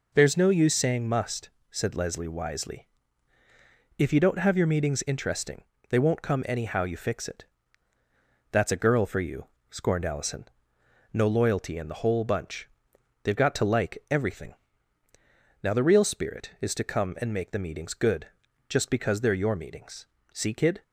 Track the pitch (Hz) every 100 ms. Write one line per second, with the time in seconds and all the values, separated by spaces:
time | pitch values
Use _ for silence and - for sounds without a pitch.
0 | _ - 147 170 185 185 156 - 127 123
1 | 117 117 104 - - _ _ - 101 85
2 | 87 82 82 82 80 73 - - _ _
3 | _ _ _ _ _ _ _ _ _ -
4 | 143 151 185 185 190 185 165 156 147 135
5 | - 135 - - - - _ _ _ 120
6 | 151 170 - 131 120 120 113 98 90 82
7 | - 92 - - - _ _ _ _ _
8 | _ _ _ _ _ 107 104 92 113 120
9 | 98 95 82 67 - _ _ - - 90
10 | 85 73 - 71 - _ _ _ _ _
11 | _ 110 107 110 117 95 - 82 78 78
12 | 113 117 113 98 - - - _ _ _
13 | _ _ - 101 139 - 104 113 90 -
14 | _ 147 110 - 76 - _ _ _ _
15 | _ _ _ _ _ _ 98 107 143 208
16 | 208 - - - - _ - - - -
17 | 95 - 117 104 87 104 90 78 82 -
18 | 117 82 - _ _ _ _ 135 - 123
19 | - 104 120 95 104 98 67 76 - -
20 | - _ _ - 107 110 156 196 _